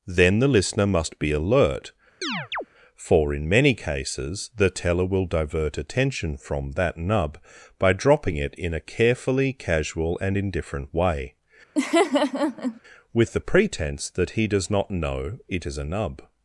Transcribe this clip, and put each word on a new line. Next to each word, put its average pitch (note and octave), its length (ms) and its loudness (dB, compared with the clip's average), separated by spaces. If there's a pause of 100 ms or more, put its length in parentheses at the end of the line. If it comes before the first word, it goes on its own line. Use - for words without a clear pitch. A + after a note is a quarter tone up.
Then F#2 320 6
the C3 80 4
listener G#2 400 4
must F2 320 0
be D2+ 120 0
alert, D#2+ 600 2 (1040)
for D2 400 2
in D2 140 -4
many B2 260 4
cases C#2+ 800 -6
the G2 140 4
teller F2 340 0
will F#2+ 220 0
divert D#2 520 -2
attention E2+ 580 -2
from C#2 360 -6
that E2+ 240 -2
nub E2+ 420 -2 (400)
by F#2+ 140 4
dropping B2+ 440 2
it C#2+ 200 -4
in E2 180 -4
a D#2 60 -4
carefully C3 720 0
casual D#2+ 680 -2
and G2 160 -2
indifferent F2 580 -4
way, D#2+ 420 0 (1800)
with A2+ 200 2
the F#2 60 0
pretense E2+ 720 -2
that - 220 -2
he A2 160 0
does G2 220 0
not G2+ 200 0
know D2 480 -4 (100)
it F2+ 180 -6
is C#2 120 -6
a C#2 60 -6
nub. E2 400 -6 (220)